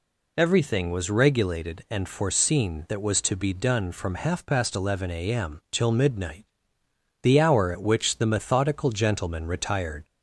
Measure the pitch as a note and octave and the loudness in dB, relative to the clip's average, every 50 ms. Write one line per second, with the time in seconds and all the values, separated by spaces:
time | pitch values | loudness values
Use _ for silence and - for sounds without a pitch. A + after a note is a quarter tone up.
0 | _ _ _ _ _ _ _ - E3+ E3 F#3+ F#3+ C#3+ - A2+ F#2+ F2 E2+ F2 F#2 | _ _ _ _ _ _ _ 0 2 4 4 2 2 2 0 0 0 0 -2 -2
1 | E2+ F2+ G#2 A2 C3 D3 C#3 A#2+ G2+ F2+ E2+ E2 D#2+ E2 E2 - - _ A2+ G2+ | -2 0 2 6 6 6 6 4 0 0 -2 -4 -6 -8 -8 -10 -10 _ -4 -4
2 | F#2+ - - - G#2 F#2+ - - - - D#3+ D3 A2+ F2+ D#2+ D2+ D#2 - G#2+ G2+ | -4 -6 -4 -4 -4 0 2 2 2 2 2 2 0 0 -4 -6 -6 -6 -6 -4
3 | G2+ G#2 G2 - - - G#2+ F#2 G2+ G2 F#2 F#2 B2 B2 B2+ A2+ F#2+ F2 E2+ - | -2 0 0 0 0 -2 -2 0 -2 -2 -2 0 0 0 0 0 -2 -4 -6 -4
4 | - G2 F#2 - - D3+ F3+ - - - C#3+ B2+ A#2 - - G2 F#2+ G2 G2+ F2+ | -4 -4 -4 -2 -2 -4 -4 -4 -2 -2 0 0 0 -2 -4 -2 -2 -2 -2 -2
5 | F#2+ F2 E2+ E2+ F2 G2 A#2 A#2+ F#2+ D#2 D2 D#2+ _ _ - - A#2 A#2 A#2 A#2 | -4 -6 -4 -4 -4 -2 -2 -2 -4 -6 -8 -12 _ _ -4 0 0 2 2 4
6 | C3+ C#3+ A#2+ G2+ F#2 E2 D#2 G2 - _ _ _ _ _ _ _ _ _ _ _ | 2 2 2 -2 -6 -6 -8 -14 -20 _ _ _ _ _ _ _ _ _ _ _
7 | _ _ _ _ - B2 C3+ D3 D#3 E3 D3 A2 F#2 F2 F2 F#2+ G2 G#2 A2 A2+ | _ _ _ _ 2 4 6 6 6 6 4 4 2 0 -2 -4 0 0 0 2
8 | - - - _ A#2 A2 A2 G#2+ - - C3 B2 C#3 D3+ D3 - - C3+ A2 G2 | 0 -4 -2 _ 0 0 0 -2 0 0 0 2 2 0 -2 -2 -2 -2 0 0
9 | A2 G#2+ G#2 - F#2+ E2+ E2 D#2+ E2 E2 F2+ F2+ - - G#2 F#2+ F2+ D#2+ D2+ D2+ | 0 0 0 0 -4 -6 -4 -6 -4 -4 -4 -4 -4 -4 -2 -2 -2 -4 -8 -10
10 | - _ _ _ | -14 _ _ _